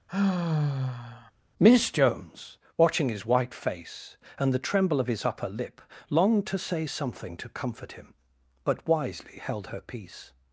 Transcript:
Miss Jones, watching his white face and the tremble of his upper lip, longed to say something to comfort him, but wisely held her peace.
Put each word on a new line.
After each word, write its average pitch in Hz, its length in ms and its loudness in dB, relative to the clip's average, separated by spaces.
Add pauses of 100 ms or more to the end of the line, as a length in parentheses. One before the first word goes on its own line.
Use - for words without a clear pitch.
(1600)
Miss 226 320 8
Jones, 95 680 0 (180)
watching 165 320 4
his 104 160 -4
white 123 300 2
face - 640 -8 (200)
and 135 140 2
the 127 60 0
tremble 175 420 2
of 117 60 0
his 113 180 -2
upper 110 240 -2
lip, 107 320 -8 (300)
longed 202 380 4
to 190 100 -2
say 160 280 -2
something 113 520 -6
to - 120 -12
comfort - 440 -6
him, - 220 -18 (500)
but - 240 0
wisely - 500 -2
held 107 300 -6
her 101 120 -8
peace. - 520 -14 (200)